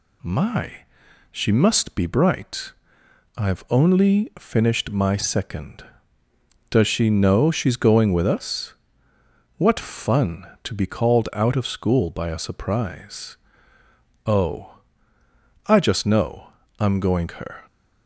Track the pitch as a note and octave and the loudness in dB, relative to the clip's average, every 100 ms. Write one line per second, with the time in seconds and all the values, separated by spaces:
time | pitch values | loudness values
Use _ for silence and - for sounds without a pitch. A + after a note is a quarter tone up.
0 | _ _ E2+ G#2 G#3+ A#3 - - _ _ | _ _ -4 -2 -2 -4 -8 -14 _ _
1 | _ _ _ - - G#2+ G3 - - - | _ _ _ -6 0 2 2 2 -4 -4
2 | F2 A#2 F3+ - - - - _ _ _ | -2 2 2 0 -10 -14 -14 _ _ _
3 | _ _ _ - G2 F2+ - B2 E3 F#3 | _ _ _ -4 -4 -4 0 2 4 4
4 | G3 G3+ G#3+ - - - A#2 A2+ - G2+ | 4 2 -2 -10 -4 0 2 0 -4 -2
5 | F#2+ G2+ - G#2 - D#2+ C#2+ - - _ | 0 0 -2 -4 -4 -12 -12 -18 -20 _
6 | _ _ _ _ _ _ _ A2+ G#2 - | _ _ _ _ _ _ _ 2 2 2
7 | A2+ G#2 G2 G2 D#3 D#3+ C3+ A#2+ A#2 A2+ | 2 4 4 4 2 0 -2 2 4 4
8 | A2 F2 F#2 G3 - - - _ _ _ | 4 2 0 -2 -6 -10 -12 _ _ _
9 | _ _ _ _ _ _ G3 - - - | _ _ _ _ _ _ 0 0 -8 -8
10 | - B2+ G2+ E2+ - - - G2+ F#2+ - | 0 0 0 -6 -16 -16 -12 -4 -4 -2
11 | A#2 A#2+ A2 - A2+ B2+ - - G2+ B2+ | 2 2 0 -2 -2 -2 -6 -6 0 0
12 | E2+ D#2+ E2 D#2+ - - - A2 G2+ - | 0 -4 -6 -6 -10 -8 -4 -4 -4 -10
13 | - - - - _ _ _ _ _ _ | -16 -18 -18 -20 _ _ _ _ _ _
14 | _ _ - G#2 E2+ - - - _ _ | _ _ -2 0 0 -4 -14 -20 _ _
15 | _ _ _ _ _ _ - G#3+ A2+ F#2 | _ _ _ _ _ _ 2 4 4 0
16 | G2+ G#2+ D2+ - - _ _ _ G#2 G2 | 2 2 0 -6 -20 _ _ _ 0 2
17 | F#2 F2+ E2+ - - - - _ _ _ | 2 0 -2 -8 -14 -16 -20 _ _ _